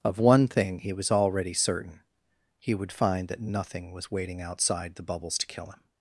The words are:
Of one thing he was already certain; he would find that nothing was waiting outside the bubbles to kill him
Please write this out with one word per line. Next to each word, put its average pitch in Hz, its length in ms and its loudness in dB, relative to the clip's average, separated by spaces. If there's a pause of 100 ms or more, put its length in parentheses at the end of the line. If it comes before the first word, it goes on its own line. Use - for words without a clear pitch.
Of 98 140 0
one 123 300 8
thing 95 320 0
he 98 140 -6
was 95 180 -2
already 95 420 2
certain; 87 480 -2 (580)
he - 140 -2
would 95 200 -4
find 92 360 0
that - 120 -8
nothing 98 500 -6
was 90 200 -12
waiting 92 300 -6
outside 87 560 -4
the 90 80 -14
bubbles 85 360 -6
to - 80 -4
kill 85 200 -12
him - 140 -20 (200)